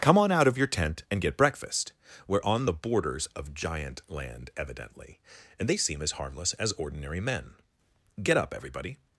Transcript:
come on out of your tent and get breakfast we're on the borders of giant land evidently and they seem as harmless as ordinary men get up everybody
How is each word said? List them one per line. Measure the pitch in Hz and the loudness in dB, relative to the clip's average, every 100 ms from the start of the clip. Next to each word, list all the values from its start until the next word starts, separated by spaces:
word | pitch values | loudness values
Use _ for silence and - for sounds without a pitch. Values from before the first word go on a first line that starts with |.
come | 143 196 | 8 8
on | 202 | 8
out | 170 135 | 6 6
of | 127 | 6
your | |
tent | 135 101 78 80 - | 0 2 0 -2 -4
and | 101 | 0
get | 85 - | 0 4
breakfast | 143 - - - - _ - - - | 2 2 -6 -6 -6 _ -20 -20 -2
we're | 101 | 0
on | 101 110 | 2 2
the | 131 | 2
borders | 80 117 117 80 65 - | -2 0 0 0 -6 -8
of | - 73 | -8 -10
giant | 71 85 80 69 64 - | -6 -6 -4 -6 -12 -10
land | 76 64 58 62 | -10 -10 -12 -12
evidently | - 67 62 57 - - - _ - - - | -10 -10 -10 -14 -16 -20 -20 _ -20 -20 -4
and | 120 | -2
they | |
seem | 208 - 73 | 0 -2 -2
as | 73 | -4
harmless | - 69 67 87 | -4 -8 -4 -6
as | - 107 | -2 -4
ordinary | 101 73 73 71 85 | -2 -6 -6 -6 -4
men | 120 107 60 - _ _ _ _ _ - | -2 -4 -8 -20 _ _ _ _ _ -4
get | 92 160 | 2 2
up | - | 2
everybody | - 67 65 67 135 _ | -6 -8 -8 -8 -10 _